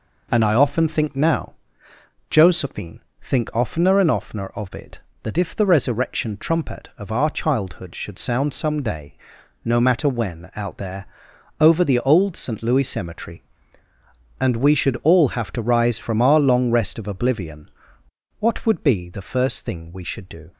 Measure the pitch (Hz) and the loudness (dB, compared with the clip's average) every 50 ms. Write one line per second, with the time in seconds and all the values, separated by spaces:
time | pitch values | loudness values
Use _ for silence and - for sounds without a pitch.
0 | _ _ _ _ _ _ 123 117 110 107 107 117 143 143 - - 165 156 - - | _ _ _ _ _ _ 0 2 2 4 4 4 2 2 2 0 0 0 0 -2
1 | 151 147 - 135 147 160 139 87 - - - _ _ _ _ _ _ - - - | -2 -2 -2 0 0 0 0 0 -4 -10 -16 _ _ _ _ _ _ -20 -20 -20
2 | _ _ _ _ _ _ - 156 160 185 175 - - - - - 90 82 87 - | _ _ _ _ _ _ 6 6 6 6 6 2 -4 -6 -6 -8 -10 -10 -12 -18
3 | _ _ _ _ - - - 123 113 - - 113 123 - - 165 175 185 196 196 | _ _ _ _ -4 0 0 0 0 0 0 0 0 0 0 0 2 4 4 4
4 | 190 156 117 101 - - - 104 98 95 - 117 104 98 - 87 85 - - - | 4 2 0 0 -4 -6 -6 -6 -6 -6 -6 -8 -8 -8 -10 -12 -12 -14 -18 -18
5 | _ _ _ _ - 110 101 165 180 - - - 208 190 180 139 - 135 110 107 | _ _ _ _ -8 -4 -2 -2 -2 -2 0 0 2 4 4 4 4 0 -2 -2
6 | 131 - - - - 113 104 98 - - 165 170 151 - - - - - _ - | -2 -4 -4 -6 -4 -4 -6 -6 -2 -2 -2 -2 0 -4 -6 -8 -10 -20 _ -12
7 | 104 92 107 117 143 156 - - - 160 139 113 98 92 - - 95 87 - - | -8 -4 -2 0 0 0 -2 -2 -2 0 0 0 -2 -4 -8 -10 -12 -12 -10 -10
8 | - - 95 - - - 120 123 143 147 143 - - 156 151 151 131 117 82 76 | -10 -8 -4 -4 -2 -2 0 0 0 0 -2 -2 -2 -2 -2 -2 -2 -4 -4 -6
9 | 73 71 - _ - - - - - _ _ _ _ 113 117 120 120 127 120 - | -8 -14 -18 _ -20 -20 -20 -20 -20 _ _ _ _ 0 2 2 4 2 2 2
10 | - 143 127 117 113 92 82 82 82 82 - 107 104 92 78 - 98 92 92 98 | 0 0 0 0 -2 -4 -4 -10 -14 -12 -8 -6 -6 -6 -6 -6 -8 -6 -6 -8
11 | 98 - - - - - - _ _ _ _ _ 156 160 165 156 175 147 127 120 | -10 -12 -20 -20 -20 -20 -20 _ _ _ _ _ 4 4 6 4 2 2 2 2
12 | - 131 151 180 196 202 - - - - 113 - - 113 123 135 135 - - 113 | 4 4 4 4 4 0 -2 -6 -4 -4 -4 -4 0 0 2 2 2 0 -2 -2
13 | 92 85 85 - - 85 85 82 _ _ _ _ _ _ _ _ _ _ _ _ | -4 -6 -8 -10 -12 -12 -12 -16 _ _ _ _ _ _ _ _ _ _ _ _
14 | _ _ _ _ _ _ _ - 131 131 117 113 127 147 151 - - 139 117 - | _ _ _ _ _ _ _ -2 0 0 0 2 2 2 2 2 0 -2 -2 2
15 | - 151 180 185 156 - - 123 107 - - 123 104 117 120 120 117 120 120 - | 2 4 6 6 4 2 2 -2 -6 -4 -4 -4 0 2 2 2 2 2 0 -2
16 | - - 110 107 120 135 151 156 143 131 123 123 127 120 117 117 - - - - | -2 -2 0 2 4 4 4 4 4 4 4 4 2 2 2 2 0 0 -4 -6
17 | 98 104 98 - 123 127 120 107 90 78 76 78 76 - _ _ - - - _ | -6 -6 -4 0 0 0 0 -2 -6 -8 -10 -14 -16 -20 _ _ -20 -20 -20 _
18 | _ _ _ _ _ _ _ _ 208 233 - - - 226 202 - - 151 113 90 | _ _ _ _ _ _ _ _ -2 -2 -2 0 0 0 0 2 2 2 2 2
19 | 87 87 90 101 - - - 127 127 135 - - - - 95 82 82 85 87 95 | -4 -8 -10 -10 -10 -4 -2 0 0 0 -2 -4 -4 -6 -6 -6 -8 -10 -10 -10
20 | 90 - - 113 92 - - 80 78 80 _ | -8 -8 -8 -10 -10 -12 -14 -14 -14 -16 _